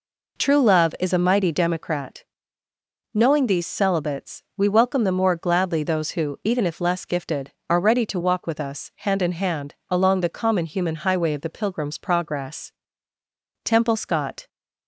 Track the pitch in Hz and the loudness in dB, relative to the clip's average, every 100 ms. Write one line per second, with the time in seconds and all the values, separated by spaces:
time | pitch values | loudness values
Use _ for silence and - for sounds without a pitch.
0 | _ _ _ _ - 294 240 185 165 - | _ _ _ _ 2 4 6 4 2 0
1 | 180 175 180 202 185 156 170 165 - 147 | 0 2 2 2 2 0 0 -2 -4 -6
2 | 139 - _ _ _ _ _ _ _ _ | -6 -16 _ _ _ _ _ _ _ _
3 | _ 208 240 294 240 180 - - 196 170 | _ 2 4 4 2 0 -2 -2 0 0
4 | 151 139 - - _ - 202 208 240 269 | -2 -6 -10 -20 _ -2 2 4 2 0
5 | 202 185 185 170 175 175 185 165 151 156 | 0 2 0 0 0 0 2 -2 0 -2
6 | 156 - 151 - 214 240 185 - 175 180 | -2 -4 -4 -2 -2 0 0 0 -2 -2
7 | - 175 - 147 135 _ _ 175 196 240 | -4 -4 -2 -6 -6 _ _ 0 2 2
8 | 226 180 180 180 - 156 139 147 - _ | 0 -2 0 -2 -2 -4 -6 -8 -14 _
9 | 208 196 180 170 190 156 143 - _ 180 | -2 0 0 -2 -2 -2 -6 -14 _ 2
10 | 185 190 170 - 226 208 165 190 175 160 | 2 2 0 -2 0 0 -2 -2 -2 -2
11 | 190 185 165 147 160 - 208 180 147 - | -2 0 0 -2 -6 -4 -4 -2 -6 -6
12 | - 175 165 143 135 - - _ _ _ | -2 -2 0 -6 -6 -12 -18 _ _ _
13 | _ _ _ _ _ _ - 226 226 220 | _ _ _ _ _ _ 0 0 2 -2
14 | - 165 139 - - _ _ _ | -2 -2 -2 -10 -20 _ _ _